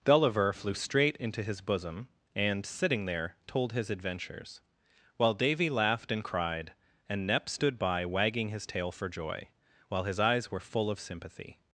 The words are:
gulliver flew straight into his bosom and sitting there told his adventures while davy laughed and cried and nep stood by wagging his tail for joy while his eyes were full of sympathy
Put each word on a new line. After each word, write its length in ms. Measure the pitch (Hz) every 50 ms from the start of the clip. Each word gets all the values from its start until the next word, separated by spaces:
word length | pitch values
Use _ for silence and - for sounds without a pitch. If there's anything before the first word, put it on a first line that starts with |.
| _
gulliver 480 | - 143 156 156 127 104 107 98 101
flew 220 | 98 - - 104 98
straight 420 | - - - - 139 143 147 -
into 260 | - 120 113 - - 101
his 180 | 110 104 95
bosom 460 | 95 - 101 90 90 85 80 95 123 - _ _ _ _ _
and 320 | 101 101 104 101 98 98
sitting 400 | - - - 185 175 135 107 98
there 300 | 92 87 82 80 85 - _ _
told 260 | - - 135 127 117 113
his 160 | 123 107 -
adventures 720 | 104 92 92 95 90 90 - - - - - - - - _ _ _ _ _ _ _ _ _ _ _
while 160 | - 120 113 107
davy 360 | 98 123 143 156 151 175 160
laughed 400 | 139 117 107 107 113 113 - -
and 140 | 113 107 101
cried 480 | - - 90 85 85 82 80 80 80 - _ _ _ _ _ _ -
and 180 | 101 101 95
nep 220 | 95 110 143 - -
stood 280 | - - 147 143 131
by 280 | 107 98 92 90 87 90
wagging 420 | 90 90 95 104 113 110 117 110
his 180 | 107 107 104 -
tail 280 | - - 95 87 90 -
for 160 | - 98 90
joy 400 | 85 85 80 80 90 50 - - _ _ _ _ _ _ _ _
while 140 | 101 92 92
his 160 | 101 92 98
eyes 300 | 104 113 120 123 110 -
were 120 | 104 92
full 280 | - - - 113 107 104
of 120 | 104 -
sympathy 580 | - - 92 85 87 92 - - - - - _ _ _